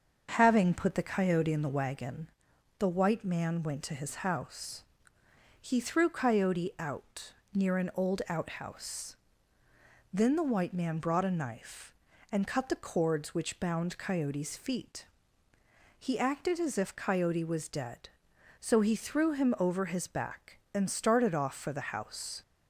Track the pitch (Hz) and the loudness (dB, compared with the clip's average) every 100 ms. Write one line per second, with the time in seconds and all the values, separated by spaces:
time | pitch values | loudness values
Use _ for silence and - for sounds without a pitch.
0 | _ _ - - 226 220 180 175 190 175 | _ _ -6 6 8 8 4 4 0 0
1 | - - 185 170 160 151 147 139 135 139 | -4 0 2 4 2 0 0 0 -2 -4
2 | 123 156 160 _ _ _ _ _ 190 175 | -8 -8 -14 _ _ _ _ _ -2 4
3 | 190 226 196 170 165 170 156 143 - 139 | 2 2 -2 -2 0 -2 -2 -6 -8 -8
4 | 147 - 190 156 - - - - _ _ | -8 -4 -2 -2 -6 -12 -14 -14 _ _
5 | - _ _ _ _ _ - 247 - 320 | -20 _ _ _ _ _ -2 -2 0 2
6 | 330 - 254 214 190 175 170 - 156 123 | 2 2 2 4 2 0 -4 -4 -6 -6
7 | _ - - - _ 196 190 185 180 - | _ -18 -18 -20 _ 0 2 2 0 0
8 | 185 190 - 170 - - - - - - | 0 0 -2 -4 -4 -8 -12 -12 -12 -10
9 | - - _ _ _ _ _ _ - - | -12 -16 _ _ _ _ _ _ -20 -20
10 | _ 190 233 311 302 214 180 180 170 160 | _ 2 4 4 2 2 0 -2 -2 -2
11 | 165 170 190 175 131 113 - - - _ | 2 2 2 0 -2 -8 -16 -18 -20 _
12 | _ _ - 202 190 262 262 - - 185 | _ _ -4 -2 0 -2 0 -4 -2 0
13 | 160 156 - 175 - - 180 165 175 - | 2 0 -2 -4 -4 -4 -2 0 -2 -4
14 | - 180 143 143 151 - - 247 - - | -4 -2 -2 -4 -6 -8 -4 -4 -6 -18
15 | - _ _ _ _ _ _ _ - _ | -18 _ _ _ _ _ _ _ -20 _
16 | - 247 254 285 - 339 330 214 190 - | -4 0 0 0 -2 0 0 0 -2 -2
17 | - 185 175 170 165 165 - 151 120 - | 0 2 2 0 -2 -4 -4 -8 -8 -12
18 | - _ _ _ - - - 226 208 220 | -20 _ _ _ -20 -16 2 4 4 0
19 | - 294 320 277 262 233 180 180 185 175 | 0 0 0 2 2 4 0 0 -2 -4
20 | - 147 120 - - - _ 202 190 - | -4 -6 -6 -8 -20 -20 _ -2 -2 0
21 | 220 233 233 160 135 - - 131 - 107 | 4 4 4 2 -2 -4 -6 -6 -6 -6
22 | 110 - - - _ _ | -8 -12 -12 -12 _ _